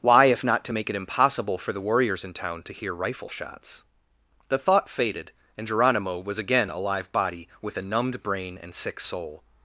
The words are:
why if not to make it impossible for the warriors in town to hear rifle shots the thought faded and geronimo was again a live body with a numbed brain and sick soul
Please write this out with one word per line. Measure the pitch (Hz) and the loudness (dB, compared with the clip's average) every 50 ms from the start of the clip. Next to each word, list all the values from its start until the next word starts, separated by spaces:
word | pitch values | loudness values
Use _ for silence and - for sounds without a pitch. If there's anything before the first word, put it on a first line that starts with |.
why | - 120 120 127 135 | 8 8 8 10 10
if | 139 120 - - | 8 6 2 2
not | 123 113 - - | 0 0 0 -2
to | - | -4
make | 113 110 107 - | -4 -4 -4 -4
it | 101 | -6
impossible | 101 95 - - - 131 139 - - 107 104 95 90 | -6 -6 -6 2 2 4 4 4 0 -2 -2 -4 -4
for | - - | -4 -6
the | 98 98 | -6 -4
warriors | 95 104 113 123 127 110 95 90 - | -2 0 2 2 2 2 0 -4 -6
in | 92 87 | -10 -8
town | - - 87 85 85 - | -8 -8 -8 -8 -8 -10
to | - | -14
hear | - - 107 98 90 | -12 -8 -8 -8 -4
rifle | 85 90 104 127 - - | -4 -4 -4 -4 -8 -12
shots | - - - 78 - - - - - - - _ _ _ _ _ _ _ _ _ _ _ _ _ | -12 -10 -10 -10 -10 -12 -14 -14 -14 -14 -14 _ _ _ _ _ _ _ _ _ _ _ _ _
the | _ 135 | _ -2
thought | 135 - - 185 202 - - | 0 4 4 4 4 4 0
faded | - - 123 110 - 82 80 - _ _ _ _ _ | -2 -2 0 0 -2 -6 -10 -14 _ _ _ _ _
and | - 110 | -10 -6
geronimo | 107 110 110 123 127 123 104 98 95 90 90 | -2 2 4 4 4 4 2 0 -2 -4 -4
was | 92 98 104 | -4 -4 -4
again | 107 104 104 127 127 107 92 | -4 0 2 2 2 2 2
a | 78 | -2
live | 87 98 98 98 95 92 - - | -4 -2 -2 -2 -2 -4 -2 0
body | 107 98 90 85 85 85 _ - _ | 0 0 0 -4 -8 -14 _ -16 _
with | - 104 - | -8 -6 -6
a | 95 | -6
numbed | 95 98 107 117 123 127 120 - | -6 -2 -2 0 0 -2 -4 -6
brain | - 101 98 95 92 92 90 - | -4 -4 -4 -4 -4 -8 -10 -12
and | - 87 - | -14 -8 -6
sick | - - 110 - - | -4 -4 -4 -4 -4
soul | - - - 90 85 78 76 - _ _ _ _ | -4 -4 -2 -4 -6 -8 -12 -14 _ _ _ _